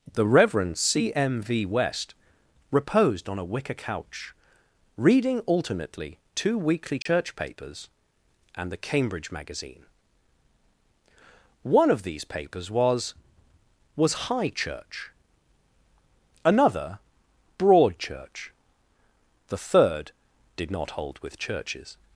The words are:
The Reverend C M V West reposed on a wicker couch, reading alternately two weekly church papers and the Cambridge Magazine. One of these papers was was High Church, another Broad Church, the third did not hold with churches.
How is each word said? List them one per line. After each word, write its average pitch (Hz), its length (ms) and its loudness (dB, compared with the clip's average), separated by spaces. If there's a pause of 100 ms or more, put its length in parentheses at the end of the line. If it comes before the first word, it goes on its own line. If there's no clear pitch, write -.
(120)
The 113 120 2
Reverend 110 520 4
C - 360 0
M 131 280 0
V 110 240 -2
West 101 500 -4 (540)
reposed 143 600 2
on 98 100 -4
a 92 60 -6
wicker 120 280 -6
couch, - 600 -10 (640)
reading 240 440 4
alternately 90 760 -4 (180)
two 226 220 -2
weekly 156 420 -2
church 170 400 -2
papers - 520 -12 (680)
and 87 180 -6
the 92 60 -10
Cambridge 110 520 -4
Magazine. 71 540 -12 (1800)
One 262 280 4
of 117 140 0
these 78 200 -8
papers 87 460 -8
was 120 440 2 (840)
was 156 320 0
High 233 220 0
Church, - 600 -8 (1300)
another 107 560 4 (580)
Broad 175 400 6
Church, - 540 -12 (1000)
the 98 80 -4
third 87 560 2 (420)
did 82 160 -6
not 85 200 -4
hold 73 280 -8
with - 180 -12
churches. - 600 -10 (180)